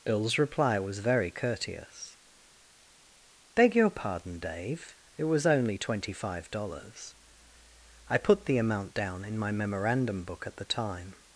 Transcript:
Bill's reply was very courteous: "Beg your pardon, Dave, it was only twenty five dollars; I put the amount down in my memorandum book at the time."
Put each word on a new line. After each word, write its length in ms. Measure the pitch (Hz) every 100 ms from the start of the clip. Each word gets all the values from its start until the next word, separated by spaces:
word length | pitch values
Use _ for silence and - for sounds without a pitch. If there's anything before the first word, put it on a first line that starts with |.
Bill's 340 | - 107 110 -
reply 420 | 147 - 139 104
was 200 | 98 101
very 300 | 110 127 87
courteous: 880 | - 123 113 - - - - - - - - - - - - - - - - - - -
"Beg 200 | - 240
your 140 | 233 214
pardon, 500 | - 104 87 90 87
Dave, 560 | 85 82 95 165 - - - -
it 80 |
was 200 | 156 156
only 320 | 165 143 117 98
twenty 360 | - 107 98
five 360 | 92 104 87 85
dollars; 680 | 107 104 73 98 - - - - - - - - - - - -
I 80 | 127
put 280 | - 202
the 120 | - 127
amount 360 | 113 107 95
down 300 | - 98 92
in 140 | 101 107
my 140 | 104
memorandum 720 | 104 104 101 104 127 120 98
book 240 | 90 87 -
at 100 | -
the 80 |
time." 500 | - - 110 90 90 - -